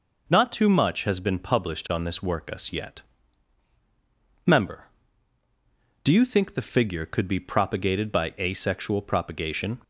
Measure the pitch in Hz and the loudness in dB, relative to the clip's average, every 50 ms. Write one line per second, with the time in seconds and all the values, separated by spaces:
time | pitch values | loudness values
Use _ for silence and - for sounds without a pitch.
0 | _ _ _ _ _ _ 160 196 247 247 - - 214 208 196 170 117 90 85 - | _ _ _ _ _ _ 4 4 4 2 0 2 4 4 6 4 4 2 0 -2
1 | - 107 95 92 92 98 95 90 - - 127 113 87 82 78 - - - 85 85 | -2 -2 -2 0 0 -2 -2 -2 0 0 0 0 0 -2 -6 -6 -4 -2 -2 -2
2 | 85 85 82 - - 90 85 80 - - - - - - - 85 - - _ - | 0 -2 -4 -4 -2 -2 -4 -4 -4 -10 -8 -8 -8 -6 -6 -8 -10 -10 _ -20
3 | _ _ _ _ _ _ _ _ _ _ _ _ _ _ _ _ _ _ _ _ | _ _ _ _ _ _ _ _ _ _ _ _ _ _ _ _ _ _ _ _
4 | _ _ _ _ _ _ _ _ _ - 160 131 98 - 80 - - _ _ _ | _ _ _ _ _ _ _ _ _ 4 4 4 4 0 -8 -16 -18 _ _ _
5 | _ _ _ _ _ _ _ _ _ _ _ _ _ _ _ _ _ _ _ _ | _ _ _ _ _ _ _ _ _ _ _ _ _ _ _ _ _ _ _ _
6 | _ - 160 220 247 247 - 208 190 - - 143 - - - 127 120 104 87 80 | _ 4 4 4 4 4 2 0 0 0 -6 -8 -8 0 2 2 2 2 -2 -6
7 | 80 - - - 101 90 98 90 - - - 110 98 - - 98 92 95 95 98 | -6 -4 -2 -2 -2 0 -2 -4 -4 0 0 0 0 0 -2 -2 0 0 0 0
8 | 110 107 - 87 82 80 - - 95 90 95 - - 104 92 - - - 104 101 | -2 0 0 -2 -2 -2 -4 -4 -4 -4 -2 -2 -2 -2 -2 -4 -4 -2 -2 -4
9 | 101 - - 90 82 - - - 82 80 78 - - 104 117 127 _ | -2 0 -2 -2 -2 -4 -8 -6 -6 -6 -4 -4 -6 -6 -6 -8 _